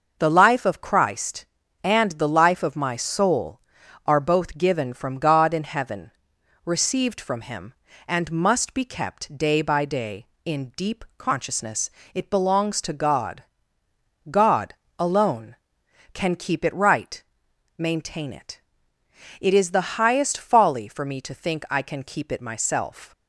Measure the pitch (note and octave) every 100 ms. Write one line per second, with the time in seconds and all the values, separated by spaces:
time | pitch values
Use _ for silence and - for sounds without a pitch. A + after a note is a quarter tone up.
0 | _ _ D#3 E3+ G#3 B3+ G3+ - - G3
1 | A#2 G2+ - - - _ _ _ F3 A3
2 | G#3+ D#3 D3+ D#3+ E3+ F3+ D#3+ D3+ C3+ A#2+
3 | - - G3 C#3 D#2+ - _ _ - -
4 | - D3 C#3+ F3+ E3+ D3 F#3 E3+ B2+ B2
5 | C3+ C3 D3+ D#3+ D#3+ D#3+ D3 D3+ C3 G2
6 | D#2+ _ _ _ _ _ - E3+ - C4
7 | B3+ - - A#2+ A2 G#2+ F#2+ _ _ -
8 | - E3+ D#3+ E3 F#3+ A#3+ - - B3+ -
9 | G#2 _ - C#3+ D3+ D3+ D#3 D3 C#3+ C#3
10 | A2 G2+ - _ E3 D3 C3 - F#3+ A3
11 | - _ - C#3 - - A2 A2 - -
12 | - F#3 - G3+ F#3 G3 G#3 G3+ - D3
13 | D3+ C#3 G2+ - _ _ _ _ _ _
14 | _ _ D3+ F#3+ G#3+ B2+ F#2+ - _ -
15 | F3 G3 G#3 A#2 A2 - _ _ _ _
16 | _ - F#3+ F3 - D#3+ E3 E3 G3+ C#3
17 | F#2 - _ _ _ _ _ - E3 E3
18 | - E3+ C#3+ F#2+ - - _ _ _ _
19 | _ _ - - F#3+ G3 F3+ F#3 F3 -
20 | A3+ C4 C#4+ - - A#3 F#3+ B2+ G2+ -
21 | C#3 C3+ - C3+ F3 D#3 - C#3 - C#3+
22 | - - - C3+ A#2+ A2 - C#3 F2+ -
23 | - _